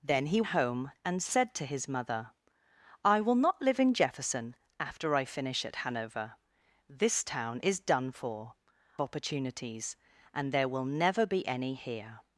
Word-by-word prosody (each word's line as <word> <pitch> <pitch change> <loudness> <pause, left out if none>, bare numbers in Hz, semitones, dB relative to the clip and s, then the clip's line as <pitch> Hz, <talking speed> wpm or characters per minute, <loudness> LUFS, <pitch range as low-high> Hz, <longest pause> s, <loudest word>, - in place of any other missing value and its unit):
Then 140 -1 +2
he 215 +8 +4
home 125 -1 0
and 180 +1 -1
said 255 +6 +3
to 150 - -3
his 140 -2 -4
mother: 120 -3 -4 0.7
"I 205 +1 +7
will 240 +3 +4
not 360 +9 +4
live 265 -3 +3
in 260 -1 +7
Jefferson 125 - 0 0.2
after 155 -3 -1
I 135 - +3
finish 130 -1 -3
at - - -10
Hanover. 110 -2 -4 0.5
This 210 +12 +2
town 115 +1 -4
is 190 +4 +2
done 130 -9 +1
for. 110 -2 -8 0.5
opportunities, 130 -5 -4 0.4
and 140 -1 -3
there 135 -2 +3
will 130 0 -3
never 180 +11 +3
be 190 -2 -1
any 130 +1 -2
here." 115 -3 -9
135 Hz, 155 wpm, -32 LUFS, 125-185 Hz, 0.7 s, I